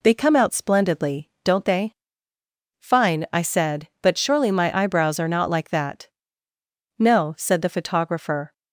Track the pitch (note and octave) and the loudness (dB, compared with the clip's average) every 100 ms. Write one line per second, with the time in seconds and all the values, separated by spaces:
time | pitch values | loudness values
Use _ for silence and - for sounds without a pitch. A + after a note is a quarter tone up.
0 | A3 A3+ D4+ D4 G3+ - - G3 F#3+ D#3 | 2 2 2 4 2 -2 0 2 2 -2
1 | D3 C#3+ - _ - F#3+ G3 F#3 G#3+ _ | -2 -4 -10 _ -2 0 0 -2 -4 _
2 | _ _ _ _ _ _ _ _ - B3+ | _ _ _ _ _ _ _ _ 0 2
3 | G#3+ D#3+ E3 E3+ E3 F#3 D#3+ D3 - _ | 2 0 -2 -4 -2 -2 -2 -4 -10 _
4 | F#3 F3 - D4 B3 F#3+ F3 F#3+ G3 F3+ | -2 0 -2 0 2 0 0 0 -2 0
5 | D#3 D#3+ E3 E3+ - E3 - D#3+ C#3+ - | 0 -2 -4 -2 -2 -2 -2 -6 -6 -10
6 | - _ _ _ _ _ _ _ _ - | -20 _ _ _ _ _ _ _ _ 0
7 | A3+ A3+ D3+ D#3+ - F3+ F3 - - E3+ | 4 4 0 -8 -2 0 0 -4 -2 -4
8 | E3 E3 - D3 D3 _ _ | -2 -6 -4 -6 -6 _ _